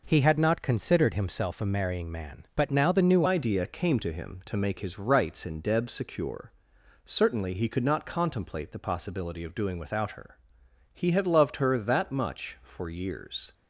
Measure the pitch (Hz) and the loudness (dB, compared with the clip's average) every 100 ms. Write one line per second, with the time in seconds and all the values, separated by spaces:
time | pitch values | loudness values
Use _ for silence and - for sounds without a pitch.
0 | - 156 139 147 160 165 - 113 - 175 | 4 4 6 4 2 2 0 0 4 4
1 | 131 90 95 - 92 - 101 98 92 90 | 4 2 -2 -2 -4 -2 -2 0 0 -2
2 | 85 80 76 - - - 147 139 147 185 | -6 -8 -10 -14 -8 -2 0 2 4 4
3 | 180 180 170 185 120 98 90 - 175 131 | 6 6 4 2 2 0 0 -2 0 2
4 | 87 80 50 95 - 104 101 95 92 90 | 0 -6 -8 -12 -6 -2 -2 -2 -6 -6
5 | 101 135 82 - 87 80 104 110 120 - | 2 2 2 -4 -8 -4 0 0 -2 -8
6 | - - 78 50 - _ _ _ - - | -8 -6 -6 -6 -14 _ _ _ -20 -20
7 | - - 220 117 95 92 113 131 123 151 | -10 2 2 2 -2 -2 -2 0 0 0
8 | - - 170 120 90 82 78 - - 87 | -2 -2 -2 -2 -6 -6 -8 -8 -4 -4
9 | - 92 85 82 82 98 98 90 76 107 | -4 -6 -6 -6 -8 -4 -4 -4 -6 -4
10 | 107 - - - _ _ - _ _ - | -4 -8 -18 -20 _ _ -20 _ _ -4
11 | 175 180 185 165 143 - 135 127 104 143 | 0 2 4 6 6 4 2 2 2 0
12 | 190 135 101 - - - - - 87 82 | 0 -2 -2 -4 -12 -14 -20 -10 -8 -4
13 | 95 64 50 - - _ | -6 -6 -8 -10 -12 _